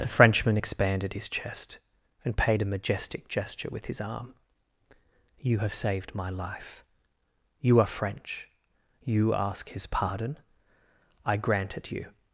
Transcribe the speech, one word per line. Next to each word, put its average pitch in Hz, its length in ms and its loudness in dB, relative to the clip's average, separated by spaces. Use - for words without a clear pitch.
The - 60 -4
Frenchman 113 500 6
expanded 98 560 0
his - 160 -8
chest - 500 -8
and 120 140 0
paid 110 240 4
a 104 40 2
majestic - 640 -4
gesture - 420 -4
with - 160 -8
his - 140 -4
arm. 113 340 -8
"You 117 200 0
have 104 160 -2
saved 98 420 -2
my 92 140 -4
life! - 560 -10
You 120 200 8
are 104 60 6
French. - 640 -8
You 110 300 4
ask 101 340 -2
his - 180 -6
pardon? 110 520 -2
I 107 100 2
grant 101 400 0
it - 160 -8
you. - 220 -8